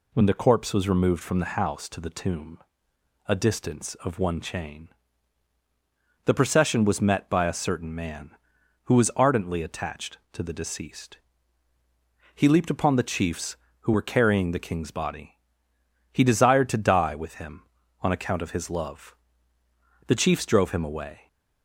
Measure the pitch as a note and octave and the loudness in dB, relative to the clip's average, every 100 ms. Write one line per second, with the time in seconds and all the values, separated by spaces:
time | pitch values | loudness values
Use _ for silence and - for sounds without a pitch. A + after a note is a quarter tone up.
0 | _ - G2+ - B2+ A2+ - G#2+ F#2+ F#2 | _ 2 2 4 4 4 2 -2 2 2
1 | F2+ E2+ - F#2 E2 - F2 C#2+ - - | 2 0 -2 -4 -4 -4 -4 -6 -12 -12
2 | E2 - G2+ E2 D#2 E2+ _ _ _ _ | -12 -6 -6 -6 -10 -18 _ _ _ _
3 | _ _ - G2 A2 - - D#2+ - - | _ _ -4 0 0 0 -8 -10 -12 -10
4 | F#2 E2+ F#2 E2 - F#2 D#2 D2+ E2 _ | -10 -2 -2 -2 -6 -10 -10 -16 -20 _
5 | _ _ _ _ _ _ _ _ _ _ | _ _ _ _ _ _ _ _ _ _
6 | _ _ - A2+ C3 D#3 D3+ A#2+ G#2 F#2+ | _ _ -2 2 4 4 4 2 2 2
7 | G2+ F#2+ _ F#2 F2 E2+ - E2+ E2 E2 | 2 0 _ 0 0 -2 -4 -4 -6 -8
8 | D#2+ D2 C2+ _ _ _ _ _ - B2 | -10 -12 -16 _ _ _ _ _ 2 4
9 | A2 - C3 B2 F2+ F2 D#2+ - F2+ - | 4 2 2 2 -2 -6 -8 -8 -10 -8
10 | - - _ - E2+ D#2+ D#2+ - D#2+ - | -14 -16 _ -10 -8 -8 -10 -10 -12 -16
11 | - - _ _ _ _ _ _ _ _ | -20 -20 _ _ _ _ _ _ _ _
12 | _ _ _ - D3 D#3+ E3+ D#3 D3+ C3 | _ _ _ 2 4 4 2 0 2 2
13 | A#2+ - F#2 E2 - - _ _ - G#2 | 0 -2 -2 -2 -10 -12 _ _ 0 0
14 | - B2+ A2+ G2+ F2 E2+ - E2+ D2+ - | 2 2 4 4 0 -4 -6 -8 -6 -6
15 | D#2 D2 D2+ _ _ _ _ _ _ _ | -6 -8 -18 _ _ _ _ _ _ _
16 | _ - B2+ A2+ B2 C3+ C3 A2+ G2+ F#2 | _ 2 4 6 6 6 2 0 4 4
17 | D#2+ D2+ D#2+ - D#2 C#2+ _ _ _ _ | 2 -6 -12 -12 -16 -16 _ _ _ _
18 | F#2+ F2+ - F2+ E2 F2+ E2 E2+ D2+ C#2 | -2 -2 -2 -4 -4 -8 -6 -6 -6 -12
19 | - _ _ _ _ _ _ _ _ _ | -20 _ _ _ _ _ _ _ _ _
20 | - A#2 - F3 - G#2+ F#2 F2 D#2 D2+ | -4 0 2 0 2 2 2 -2 -4 -8
21 | C#2+ D2+ _ _ _ _ | -10 -14 _ _ _ _